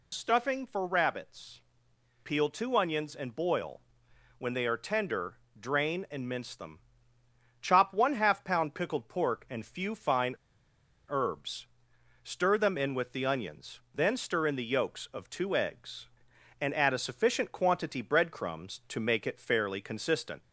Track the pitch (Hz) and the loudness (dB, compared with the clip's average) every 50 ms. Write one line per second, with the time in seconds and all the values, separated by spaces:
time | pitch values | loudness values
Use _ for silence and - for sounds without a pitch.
0 | _ _ - - - - 233 240 240 277 262 269 262 - - 202 185 180 185 175 | _ _ -12 -8 2 4 4 4 4 2 -2 -2 -4 -4 -2 -2 -2 2 4 4
1 | 165 139 104 98 82 - - - - - - - _ _ _ _ _ _ _ _ | 4 4 2 -2 -10 -10 -18 -20 -20 -20 -20 -20 _ _ _ _ _ _ _ _
2 | _ _ _ _ _ - 147 147 147 151 - - 226 254 254 220 190 170 156 151 | _ _ _ _ _ -2 2 2 2 2 0 -4 -2 2 2 2 2 2 0 -2
3 | 156 147 - 139 143 123 110 - 170 180 160 120 85 71 - - _ _ _ _ | -2 -4 -8 -8 -8 -6 -4 -2 0 2 2 2 0 -4 -10 -14 _ _ _ _
4 | _ _ - - - - _ _ - 123 123 127 123 117 117 113 - - 208 220 | _ _ -20 -20 -20 -20 _ _ -4 -2 0 0 0 0 0 -2 -2 -2 -2 -2
5 | 208 160 113 98 90 95 - - _ _ _ 110 104 123 143 143 143 156 165 185 | 0 0 -2 -2 -2 -6 -10 -16 _ _ _ -12 -6 -2 0 0 0 0 -2 -4
6 | 190 - 151 139 127 123 127 123 120 - - _ 90 80 78 - _ _ _ _ | -6 -8 -8 -8 -6 -4 -6 -6 -6 -10 -12 _ -14 -14 -14 -20 _ _ _ _
7 | _ _ _ _ _ _ _ _ _ _ _ _ - - 185 185 196 - - 190 | _ _ _ _ _ _ _ _ _ _ _ _ 0 6 6 6 6 6 4 2
8 | 233 285 294 208 214 208 190 - _ - 185 170 160 147 - - 175 165 165 139 | 2 2 2 2 2 2 2 2 _ 0 2 2 2 0 -2 -6 -4 -2 -2 -4
9 | 117 - - 185 170 131 113 - - - 131 113 107 - - 175 190 202 220 - | -4 -4 -2 0 2 2 0 -2 -6 -10 -8 -8 -8 -8 -8 -6 -6 -6 -6 -4
10 | - 151 135 127 123 127 123 - _ _ _ _ _ _ _ _ _ _ _ _ | 0 2 2 2 2 0 -2 -8 _ _ _ _ _ _ _ _ _ _ _ _
11 | _ - 143 139 127 101 80 73 - - - - - _ _ _ _ _ _ _ | _ -4 -2 0 0 0 -2 -6 -10 -12 -12 -12 -14 _ _ _ _ _ _ _
12 | _ _ _ _ _ - - - 180 190 202 214 214 202 185 139 139 139 135 127 | _ _ _ _ _ -14 -4 0 2 2 4 4 4 2 2 2 -2 0 0 -2
13 | 123 - - 131 131 131 139 131 104 82 76 - - - - - _ _ - - | -4 -4 -4 -2 0 0 0 0 -2 -6 -10 -12 -16 -18 -18 -18 _ _ -2 2
14 | 156 196 254 247 - - - 170 156 151 143 131 120 113 131 131 110 92 - - | 2 2 2 0 -4 -2 -2 0 0 0 0 -2 -2 0 2 2 2 0 -4 -12
15 | - - - 101 92 - - - 180 196 180 135 101 80 - - - - - - | -14 -10 -10 -12 -12 -10 -6 -6 -2 0 2 2 2 0 -4 -10 -18 -16 -16 -16
16 | - - _ _ - - _ - - - - _ 147 139 165 156 147 139 127 120 | -18 -20 _ _ -20 -20 _ -20 -20 -20 -8 _ -4 -2 2 2 2 2 2 0
17 | - - 120 - 220 247 - - 151 - - - 185 180 180 - - 147 - 131 | -4 -6 -2 2 2 2 2 0 -4 -6 -2 0 2 2 2 2 -2 -6 -6 -8
18 | 110 - 147 160 175 165 - - 110 87 80 80 82 - - - _ _ - 120 | -2 2 4 2 2 2 -2 -6 -6 -6 -6 -8 -10 -12 -14 -16 _ _ -6 -2
19 | 110 117 117 107 - 131 - - - - 127 113 104 98 95 104 - - 113 107 | 0 0 0 0 0 -6 -8 -8 -2 0 2 2 2 0 -2 -6 -6 -6 -8 -6
20 | - - 160 - - - 82 65 _ _ | -2 -2 -2 -2 -2 -10 -12 -12 _ _